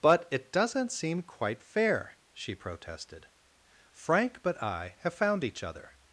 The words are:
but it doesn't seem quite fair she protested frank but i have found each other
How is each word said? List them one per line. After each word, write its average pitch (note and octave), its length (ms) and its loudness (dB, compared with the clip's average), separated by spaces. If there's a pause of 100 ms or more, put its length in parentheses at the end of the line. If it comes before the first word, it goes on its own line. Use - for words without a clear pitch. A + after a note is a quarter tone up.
but E3 300 6
it C3 200 -4
doesn't A#3+ 400 0
seem E3 300 -2
quite A#2 420 -4
fair G#3+ 500 0 (200)
she - 220 -8
protested - 720 -12 (640)
frank G#3 500 0
but F3 220 -2
i F2+ 360 -4
have F3+ 140 -2
found G3+ 300 0
each A2+ 200 -4
other - 360 -10 (140)